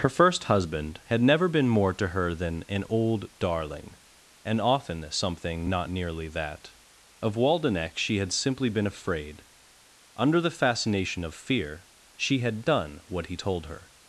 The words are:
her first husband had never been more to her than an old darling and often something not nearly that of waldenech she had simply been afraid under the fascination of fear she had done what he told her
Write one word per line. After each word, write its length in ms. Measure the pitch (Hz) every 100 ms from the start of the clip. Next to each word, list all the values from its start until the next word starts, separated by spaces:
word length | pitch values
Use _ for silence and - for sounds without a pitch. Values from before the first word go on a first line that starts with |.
her 80 | 139
first 360 | - 175 175
husband 540 | - 104 82 78 78 -
had 160 | - 117
never 260 | 123 156 180
been 220 | 160 131
more 240 | 110 98
to 140 | 90 95
her 260 | 90 87
than 320 | 82 85 82 -
an 180 | 101 -
old 400 | 113 113 110 101 -
darling 600 | 92 82 78 73 - - - - - -
and 160 | 107 110
often 460 | 110 135 - 82 78
something 580 | - 95 85 87 82 85
not 220 | 92 80
nearly 400 | 92 87 80 80
that 460 | 80 76 78 - - - - - -
of 160 | 113 110
waldenech 640 | 131 170 151 92 80 -
she 200 | - 104
had 140 | 98
simply 380 | - 139 127 127
been 160 | 107 101
afraid 580 | - - 82 76 76 - - - - - - - -
under 240 | 131 165
the 120 | 165
fascination 720 | - 131 117 113 101 92 -
of 100 | 82
fear 520 | - - 127 76 76 - - - -
she 220 | - 135
had 260 | 120 110
done 380 | 139 139 78 76 -
what 180 | 90 82
he 100 |
told 340 | 87 101 90 76
her 220 | 80 - -